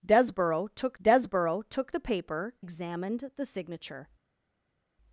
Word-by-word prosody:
Desborough 190 Hz, -5 st, +5 dB
took 260 Hz, +1 st, -2 dB
desborough 195 Hz, -6 st, +5 dB
took 265 Hz, -1 st, -3 dB
the 345 Hz, -, -3 dB
paper 195 Hz, -, -3 dB
examined 185 Hz, +8 st, -6 dB
the 280 Hz, -, -4 dB
signature. 175 Hz, -7 st, -9 dB
195 Hz, 105 wpm, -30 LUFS, 175-245 Hz, -, Desborough